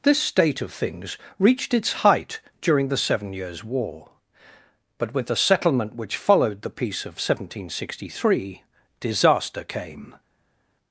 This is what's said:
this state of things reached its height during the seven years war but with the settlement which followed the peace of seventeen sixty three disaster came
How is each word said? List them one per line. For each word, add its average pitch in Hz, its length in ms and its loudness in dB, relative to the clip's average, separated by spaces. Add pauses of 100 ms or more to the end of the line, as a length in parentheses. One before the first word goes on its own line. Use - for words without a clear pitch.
this 285 160 4
state - 440 2
of 101 100 -8
things - 460 -6 (180)
reached 247 380 2
its 220 180 -2
height - 480 4 (180)
during 139 280 2
the 131 100 -2
seven 101 360 -2
years 92 300 -8
war 107 460 -6 (880)
but 117 160 -4
with 131 140 -2
the 117 80 0
settlement 131 580 2
which 113 240 -8
followed 117 460 4
the 110 80 -4
peace - 340 -4
of 90 160 -10
seventeen 101 480 -4
sixty - 460 -10
three 110 480 0 (360)
disaster 113 640 0
came 76 520 -10 (760)